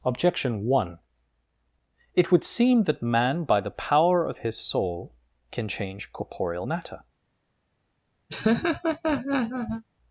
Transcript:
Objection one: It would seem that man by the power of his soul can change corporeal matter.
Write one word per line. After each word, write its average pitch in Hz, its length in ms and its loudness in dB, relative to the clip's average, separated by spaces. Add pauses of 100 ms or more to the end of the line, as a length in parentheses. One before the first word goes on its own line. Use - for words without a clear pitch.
Objection 123 600 0
one: 113 320 0 (1160)
It - 160 4
would 175 120 6
seem 240 420 4
that - 180 -2
man 123 400 2
by 104 180 4
the 98 80 -6
power 170 560 2
of 143 140 -6
his 113 180 -4
soul 92 560 -4 (380)
can 110 160 -4
change 98 440 -8
corporeal 87 540 -6
matter. 156 400 -8 (3000)